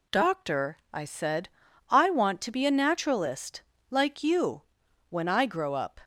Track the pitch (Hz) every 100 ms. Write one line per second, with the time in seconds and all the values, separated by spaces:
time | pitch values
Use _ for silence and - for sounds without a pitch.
0 | _ 196 349 381 - 143 139 160 _ -
1 | 147 - 156 156 190 _ _ _ _ 254
2 | 349 311 196 196 - 254 285 277 285 339
3 | 311 240 151 127 - - _ _ _ 262
4 | 285 285 294 349 214 139 _ _ _ _
5 | _ 170 170 202 262 170 143 139 107 -